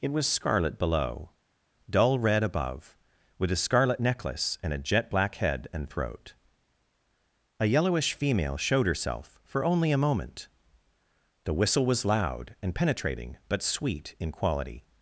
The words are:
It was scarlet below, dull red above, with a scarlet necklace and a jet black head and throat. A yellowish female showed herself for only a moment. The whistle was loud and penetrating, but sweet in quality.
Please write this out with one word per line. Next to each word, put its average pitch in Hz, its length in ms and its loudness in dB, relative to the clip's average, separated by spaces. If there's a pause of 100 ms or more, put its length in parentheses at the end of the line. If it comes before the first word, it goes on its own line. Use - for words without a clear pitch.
It 139 100 -2
was 147 140 -2
scarlet 98 540 0
below, 76 500 -2 (600)
dull 117 300 4
red 107 240 4
above, 71 520 -4 (440)
with 90 120 0
a 90 60 2
scarlet 123 460 2
necklace - 600 -2
and 78 120 -2
a 71 60 -2
jet 98 300 0
black 98 280 0
head 69 360 -2
and 73 160 -6
throat. - 460 -6 (1300)
A 110 60 2
yellowish 160 480 2
female 87 420 0
showed 131 300 2
herself 65 580 -4
for - 180 -4
only 165 280 2
a 139 80 2
moment. 120 500 -2 (960)
The 85 80 -2
whistle 104 320 4
was 123 200 2
loud 87 580 0
and 92 120 -2
penetrating, 69 640 -2 (100)
but 98 140 -2
sweet - 580 -4
in 80 120 -2
quality. 71 540 -2 (160)